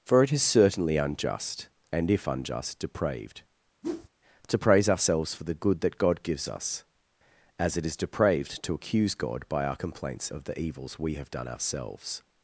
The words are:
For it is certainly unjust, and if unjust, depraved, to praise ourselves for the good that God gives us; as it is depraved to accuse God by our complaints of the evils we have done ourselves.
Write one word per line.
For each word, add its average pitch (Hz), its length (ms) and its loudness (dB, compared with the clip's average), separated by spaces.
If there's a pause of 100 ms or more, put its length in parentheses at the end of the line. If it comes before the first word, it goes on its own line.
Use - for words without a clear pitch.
For 127 180 6
it 135 100 2
is 139 100 2
certainly 92 540 6
unjust, 71 720 -4 (220)
and 85 180 0
if 101 180 2
unjust, 65 520 -6
depraved, 65 640 -6 (1040)
to 113 120 0
praise 101 320 6
ourselves 85 460 0
for - 120 -12
the 80 100 -4
good 87 280 0
that 87 160 -2
God 87 240 2
gives 78 260 -4
us; - 360 -10 (760)
as 87 160 0
it 82 100 -2
is 80 100 -4
depraved 87 680 0
to 85 100 -2
accuse 104 400 0
God 64 340 -6
by 73 160 -2
our 69 120 -2
complaints - 540 -8
of 71 180 -10
the - 120 -6
evils 67 400 -8
we 78 180 -2
have 71 140 -10
done 62 200 -8
ourselves. 60 720 -8 (200)